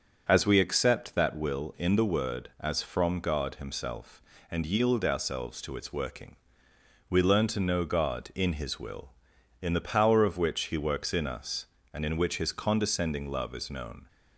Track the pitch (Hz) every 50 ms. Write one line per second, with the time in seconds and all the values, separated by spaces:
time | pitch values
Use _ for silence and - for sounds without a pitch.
0 | _ _ _ _ _ - 92 92 - 104 101 98 95 90 - - - 123 120 110
1 | - - - 90 82 67 71 76 76 73 67 69 73 78 - - 85 87 98 107
2 | 113 104 85 73 65 64 62 62 62 - _ - - 76 78 - - - - 92
3 | 87 85 90 87 82 87 78 73 69 69 - - 71 69 64 - - 64 58 55
4 | 55 - - - _ _ - - - _ 85 82 80 80 95 110 123 123 127 113
5 | - 78 69 67 - - 67 64 62 60 - - - - 67 60 - - - 73
6 | 67 64 - - - - - _ _ _ _ _ _ _ _ _ _ _ _ _
7 | _ _ 92 92 90 92 98 107 110 107 - 107 92 90 90 87 87 80 87 82
8 | 78 69 62 60 - - - - 95 90 82 73 73 64 - - 57 55 50 -
9 | - - _ _ _ _ _ _ _ _ _ _ 95 85 85 85 - - - 110
10 | 107 113 113 110 107 98 82 87 85 80 73 - - - 85 76 73 76 71 71
11 | - - - 87 78 67 60 55 - - - - - _ _ _ _ _ - 76
12 | 76 76 80 80 87 82 - - 82 78 - - - 107 107 110 107 98 - -
13 | 87 80 76 71 71 69 69 65 62 58 62 62 - - 69 65 60 57 - -
14 | - - _ _ _ _ _